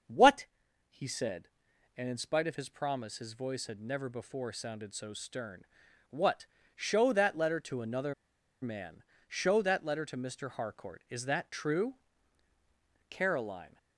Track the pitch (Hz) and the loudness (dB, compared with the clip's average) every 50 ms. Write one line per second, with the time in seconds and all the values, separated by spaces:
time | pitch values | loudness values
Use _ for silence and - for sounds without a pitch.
0 | _ - 113 143 233 285 277 - - _ _ _ _ _ _ _ _ _ _ - | _ -8 8 10 10 10 10 8 -12 _ _ _ _ _ _ _ _ _ _ -10
1 | 143 127 - - 135 110 92 85 - _ _ _ _ _ _ _ _ _ _ - | -8 -8 -4 -2 -2 -2 -2 -4 -10 _ _ _ _ _ _ _ _ _ _ -8
2 | 127 127 123 120 - _ 156 156 160 165 - - 135 - _ - 147 143 139 131 | -6 -6 -4 -6 -4 _ 0 0 0 0 -4 -6 -10 -10 _ -4 -2 -2 -2 -2
3 | 113 104 - - 120 110 110 113 127 131 131 123 - - 110 101 107 117 135 139 | -4 -8 -10 -10 -10 -12 -8 -6 -4 -4 -4 -4 -6 -8 -10 -10 -6 -6 -4 -4
4 | 139 127 120 120 110 - - 135 127 117 107 - - 117 110 104 107 101 - - | -4 -6 -6 -8 -10 -8 -8 -6 -6 -6 -6 -8 -8 -8 -8 -8 -10 -10 -10 -10
5 | 107 107 104 - - - - 131 117 107 92 90 - _ _ - - - - _ | -10 -10 -10 -12 -12 -8 -8 -8 -8 -8 -12 -16 -20 _ _ -20 -20 -20 -20 _
6 | _ _ - 139 185 185 - - - _ _ _ _ _ _ - - - - 208 | _ _ -4 2 2 2 2 0 -10 _ _ _ _ _ _ -8 -2 2 4 6
7 | 240 262 240 196 202 202 - 156 160 160 165 160 - - 139 123 113 113 120 131 | 6 6 6 4 4 4 2 2 0 2 0 -2 -4 -4 -4 -4 -4 -2 -2 -2
8 | 135 147 139 _ _ _ _ _ _ _ _ _ 131 120 110 101 92 82 82 98 | -2 -2 -4 _ _ _ _ _ _ _ _ _ -6 -6 -4 -6 -8 -10 -12 -18
9 | _ _ _ _ _ _ - - - 185 196 220 180 185 190 - - 151 147 156 | _ _ _ _ _ _ -8 0 2 4 4 4 4 2 0 0 0 -4 -4 -4
10 | 156 - - 127 123 127 - - 143 127 - - 117 107 - - - 98 80 - | -4 -6 -6 -6 -6 -6 -6 -8 -10 -8 -6 -4 -6 -6 -6 -10 -14 -14 -14 -14
11 | _ _ 123 123 123 131 143 175 - _ - - - 151 151 170 214 262 269 _ | _ _ -8 -6 -2 -2 -2 -2 -2 _ -12 -4 0 2 2 2 2 0 -4 _
12 | _ _ _ _ _ _ _ _ _ _ _ _ _ _ _ _ _ _ _ _ | _ _ _ _ _ _ _ _ _ _ _ _ _ _ _ _ _ _ _ _
13 | _ _ - - 180 190 170 135 113 104 95 90 82 - - _ _ _ _ | _ _ -4 0 0 2 2 0 -2 -4 -8 -10 -12 -16 -20 _ _ _ _